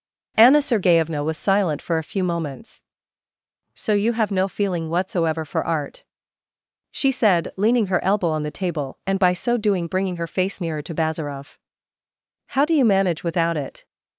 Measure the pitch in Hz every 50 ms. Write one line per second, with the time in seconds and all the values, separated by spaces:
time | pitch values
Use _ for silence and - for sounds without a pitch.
0 | _ _ _ _ _ _ _ - 226 254 285 294 285 - 240 202 175 185 170 165
1 | 160 160 160 147 147 156 156 - - 208 196 208 196 170 147 139 - - 170 160
2 | 156 - - 196 185 180 170 170 160 143 135 - - - - - _ _ _ _
3 | _ _ _ _ _ _ _ _ _ _ _ _ _ _ _ - - - 208 202
4 | 202 233 226 226 220 185 196 185 190 185 - - 202 196 180 170 165 156 165 175
5 | 185 - - 185 165 160 156 165 156 - - 165 - - 165 151 143 - - -
6 | _ _ _ _ _ _ _ _ _ _ _ _ _ _ _ _ _ _ - -
7 | - 269 254 - 233 208 180 170 165 - _ - 196 220 247 247 214 185 190 165
8 | - 185 202 202 190 165 156 156 151 151 - - 190 180 156 156 139 135 - _
9 | _ - 196 185 190 180 180 - - 240 240 233 196 208 196 180 170 160 - 190
10 | 190 190 180 165 170 - - - 185 190 - - 175 165 156 151 147 - 156 156
11 | 160 160 156 - 151 147 143 139 139 - - _ _ _ _ _ _ _ _ _
12 | _ _ _ _ _ _ _ _ _ _ - 262 294 311 330 302 254 220 196 190
13 | 196 185 165 - - 170 160 180 165 170 170 156 139 - _ - _ _ _ _
14 | _ _ _